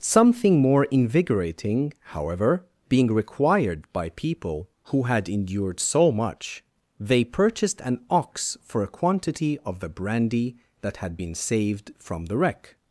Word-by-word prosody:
Something 225 Hz, -, +6 dB
more 140 Hz, +2 st, +5 dB
invigorating, 120 Hz, -, +1 dB
however, 90 Hz, -, -1 dB, 0.2 s
being 130 Hz, -3 st, +4 dB
required 110 Hz, -, +1 dB
by 85 Hz, -2 st, -4 dB
people 90 Hz, -, -6 dB, 0.2 s
who 135 Hz, -1 st, 0 dB
had 115 Hz, -7 st, 0 dB
endured 95 Hz, -2 st, -3 dB
so 165 Hz, +3 st, +5 dB
much, 115 Hz, +1 st, -5 dB, 0.4 s
they 120 Hz, +4 st, +3 dB
purchased 205 Hz, -, 0 dB
an 125 Hz, -1 st, -2 dB
ox -, -, 0 dB
for -, -, -3 dB
a 100 Hz, -, -2 dB
quantity 160 Hz, -, -1 dB
of 95 Hz, -1 st, -8 dB
the 95 Hz, -, -7 dB
brandy 115 Hz, +6 st, -1 dB, 0.2 s
that 100 Hz, -4 st, -6 dB
had 85 Hz, -4 st, -8 dB
been 85 Hz, -2 st, -8 dB
saved 105 Hz, +3 st, -2 dB
from 85 Hz, -3 st, -9 dB
the -, -, -3 dB
wreck. -, -, -1 dB
115 Hz, 140 wpm, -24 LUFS, 95-150 Hz, 0.4 s, Something